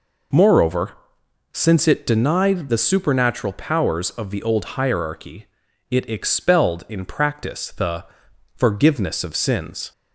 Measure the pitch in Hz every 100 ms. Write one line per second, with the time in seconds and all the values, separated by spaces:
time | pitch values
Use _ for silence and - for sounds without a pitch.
0 | _ _ _ 143 208 143 82 87 98 -
1 | _ _ _ _ _ - - 165 - 139
2 | - 110 127 175 196 185 139 113 - 190
3 | 170 131 123 - 104 - - 160 120 82
4 | 90 - 101 101 113 110 - - 131 92
5 | 80 80 78 80 - _ _ _ _ 127
6 | - 110 - - - 180 104 85 - 101
7 | 92 - 147 - - - - - 90 85
8 | - _ _ _ _ _ 120 104 151 135
9 | 87 - 82 - - 110 82 - - _
10 | _